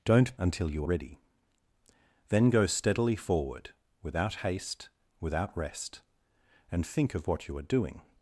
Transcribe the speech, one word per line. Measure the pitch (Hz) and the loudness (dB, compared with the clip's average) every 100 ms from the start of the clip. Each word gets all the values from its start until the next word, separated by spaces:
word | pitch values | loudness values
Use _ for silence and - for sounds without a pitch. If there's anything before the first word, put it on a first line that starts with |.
Don't | - 117 123 - | 6 6 4 2
until | 92 - 82 | -2 0 -4
you | 76 | -2
ready; | 76 87 69 - _ _ _ _ _ _ _ _ _ _ _ | 0 -2 -4 -18 _ _ _ _ _ _ _ _ _ _ _
then | 104 120 | 4 6
go | 113 95 | 6 4
steadily | - 107 101 117 110 | 2 0 2 2 0
forward, | - 85 67 62 - _ _ _ | 0 0 0 -8 -16 _ _ _
"without | 78 82 104 - | -6 -2 -2 -2
haste, | 101 92 - - - _ _ _ | -4 -4 -6 -12 -14 _ _ _
without | 80 80 98 - | -2 -2 -2 -4
rest," | 76 - - - _ _ _ _ _ _ _ | -8 -8 -14 -16 _ _ _ _ _ _ _
and | 87 - | -4 -2
think | - 139 | -2 -2
of | 95 85 | -2 -4
what | 80 - | -4 -6
you | 71 | -12
are | |
doing. | 71 127 80 73 _ _ | -2 -2 -2 -8 _ _